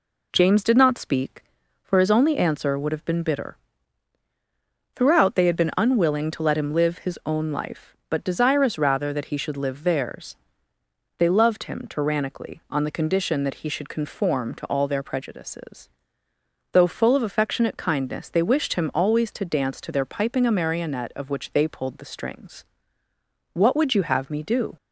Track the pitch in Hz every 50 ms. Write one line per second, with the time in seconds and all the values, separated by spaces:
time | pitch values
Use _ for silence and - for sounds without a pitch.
0 | _ _ _ _ _ _ - - 180 185 202 208 - - 233 254 269 254 247 -
1 | - _ 139 131 131 - _ - _ _ _ _ _ _ _ _ _ _ - 185
2 | 185 185 214 233 277 320 302 - 175 165 151 - - 143 139 139 143 151 151 156
3 | _ - 170 170 160 165 147 - - - - _ _ _ _ _ _ _ _ _
4 | _ _ _ _ _ _ _ _ _ _ _ _ _ _ _ _ _ _ _ -
5 | 247 269 330 330 208 185 - - 180 175 170 170 170 165 - - 208 247 262 226
6 | 175 156 147 147 151 156 156 - 160 156 147 156 147 147 147 165 170 170 170 -
7 | - 185 175 - _ - 156 156 160 156 147 - - - - - - - _ _
8 | _ _ 156 160 - - 180 180 240 254 277 285 277 240 - - 151 139 135 135
9 | 147 143 143 147 143 - 151 143 - - 143 139 139 135 131 143 151 180 170 147
10 | 127 - - - - - - _ _ _ _ _ _ _ _ _ _ _ _ _
11 | _ _ _ _ 175 170 180 208 226 233 214 - - - 139 - - - - 151
12 | 143 151 151 147 139 135 _ - - - - 165 _ _ - 147 147 151 - -
13 | 156 156 185 190 - - 156 143 139 139 - - - 151 - - 143 - - 156
14 | 147 - - - 160 139 135 131 117 113 - - - - - 139 143 139 143 139
15 | 139 - - 135 - - - - - - - - - - - - - _ _ _
16 | _ _ _ _ _ _ _ _ _ _ _ _ _ _ - 185 180 170 - -
17 | 226 233 262 277 247 202 - - 214 - - - 233 226 - - - 185 156 139
18 | 135 127 107 - - - _ 170 165 185 254 302 - - - - 165 156 - 156
19 | 180 208 226 233 233 - _ - 196 170 - 143 135 135 131 - - - 147 139
20 | 135 _ - - 208 233 - 262 247 240 220 185 165 160 160 170 170 160 139 123
21 | 120 - - - 139 135 143 135 - - _ 147 151 151 - - 131 131 139 -
22 | - - - - - 131 - - - 175 - - - _ _ _ _ _ _ _
23 | _ _ _ _ _ _ _ _ _ _ _ 165 190 247 - 302 311 262 - 208
24 | 170 - 131 131 135 - 151 151 151 - 226 262 196 - - _ _ _